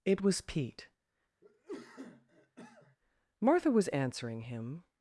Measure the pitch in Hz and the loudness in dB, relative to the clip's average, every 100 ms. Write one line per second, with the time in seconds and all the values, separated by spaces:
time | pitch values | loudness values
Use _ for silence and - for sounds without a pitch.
0 | - 196 196 185 - 160 120 - - _ | 2 4 4 2 -2 -4 -4 -8 -20 _
1 | _ _ _ _ - _ - 349 - - | _ _ _ _ -20 _ -14 -14 -14 -18
2 | 262 - _ _ _ - - - _ _ | -18 -18 _ _ _ -20 -20 -20 _ _
3 | _ _ _ _ 226 349 320 226 185 143 | _ _ _ _ 4 4 4 2 2 0
4 | 131 - 120 113 113 117 117 160 _ _ | -2 -4 -8 -8 -8 -10 -8 -12 _ _